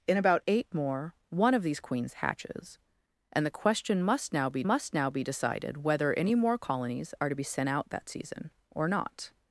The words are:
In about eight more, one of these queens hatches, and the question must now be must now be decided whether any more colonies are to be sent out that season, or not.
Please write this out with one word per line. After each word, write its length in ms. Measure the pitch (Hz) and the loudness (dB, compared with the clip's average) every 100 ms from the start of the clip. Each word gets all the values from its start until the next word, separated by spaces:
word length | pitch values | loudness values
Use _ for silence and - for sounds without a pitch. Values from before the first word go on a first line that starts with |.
| - | 2
In 100 | 196 | 4
about 260 | 190 175 - | 6 4 4
eight 240 | 214 - | 0 0
more, 400 | 165 143 135 156 _ _ | -2 -2 -2 -6 _ _
one 240 | 170 233 | 2 4
of 80 | 254 | 4
these 180 | 170 151 | 0 -4
queens 340 | - 123 120 | -4 -4 -4
hatches, 640 | - - - - - - - _ _ _ _ _ | -2 -2 -2 -8 -12 -14 -20 _ _ _ _ _
and 140 | - 151 | -2 -2
the 40 | |
question 520 | - 214 220 - 190 | 2 2 2 0 0
must 300 | 185 277 - | 2 0 0
now 180 | 156 135 | -2 0
be 120 | 139 | 0
must 300 | 180 269 - | 0 0 0
now 180 | 160 135 | 0 0
be 120 | 135 | 0
decided 640 | 131 135 120 - - 147 | -4 -2 -2 -2 -6 -4
whether 300 | 151 151 147 | 0 2 2
any 220 | - 190 | 2 2
more 220 | 240 233 233 | 4 2 0
colonies 560 | - 131 120 123 165 - | -2 -2 0 -4 -6 -4
are 100 | 147 | -2
to 60 | |
be 80 | 143 | -2
sent 260 | 139 - 135 | -2 0 0
out 200 | 139 - | 0 -2
that 200 | - - | -8 -8
season, 420 | - - - 160 _ _ | -10 -10 -10 -12 _ _
or 160 | - 160 | -4 0
not. 440 | 202 - - - _ _ | 0 -2 -10 -16 _ _